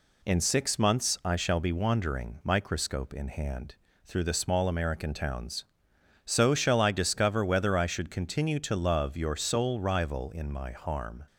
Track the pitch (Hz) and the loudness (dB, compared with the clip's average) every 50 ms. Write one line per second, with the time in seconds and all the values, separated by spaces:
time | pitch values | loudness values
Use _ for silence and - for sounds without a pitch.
0 | _ _ _ _ _ 101 92 87 - - - 135 135 - - - 110 104 110 123 | _ _ _ _ _ 2 2 2 4 2 2 2 0 0 0 4 4 4 4 4
1 | - - - - - 92 87 87 - - 90 85 80 90 85 85 101 113 117 113 | 0 -2 -2 -2 0 -2 0 0 2 2 2 2 2 0 0 0 2 2 2 2
2 | 92 80 67 64 60 57 58 - - - 90 101 - - - 73 - - - 69 | 0 -2 -2 -4 -6 -8 -10 -6 -2 0 0 0 0 -2 -4 -4 -2 -4 -4 -4
3 | 65 - - 69 71 69 - - 76 71 67 64 65 65 - _ _ _ _ _ | -6 -6 -6 -8 -8 -6 -4 -4 -4 -4 -4 -6 -8 -12 -16 _ _ _ _ _
4 | _ - - 92 85 85 85 - - - 92 90 92 92 85 85 82 82 78 - | _ -4 -2 0 0 0 0 -2 0 0 2 2 2 0 0 0 0 -2 -2 -2
5 | - 78 71 - - 71 65 60 58 58 - - - _ _ _ _ _ _ _ | -4 -6 -4 -2 -4 -4 -4 -4 -8 -8 -10 -12 -12 _ _ _ _ _ _ _
6 | _ _ _ _ _ - - - 117 127 147 147 - 143 123 117 107 104 98 92 | _ _ _ _ _ -2 2 4 4 4 4 2 2 2 4 4 4 4 2 2
7 | 87 - - - 107 104 98 110 104 90 92 95 92 104 95 90 87 85 - - | 0 0 2 2 2 2 2 2 2 2 2 2 2 2 2 2 2 0 0 -4
8 | 85 80 - 98 90 80 - 151 151 160 151 147 147 - 107 90 85 87 85 78 | -6 -4 -4 -4 -4 -2 -2 -2 0 0 0 -2 -2 -2 -2 0 2 2 2 2
9 | 71 67 65 85 80 78 76 - - - - 117 123 127 127 113 92 95 95 90 | 2 -2 -2 -2 -2 -2 -2 -2 -2 0 2 2 2 0 -2 -2 0 0 0 0
10 | 85 73 71 64 64 - - 82 76 71 69 67 67 64 - - - 80 76 71 | 0 0 -2 -4 -6 -6 -6 -6 -6 -4 -4 -4 -6 -8 -10 -8 -6 -4 -4 -4
11 | 60 57 55 64 73 _ _ | -4 -8 -10 -14 -16 _ _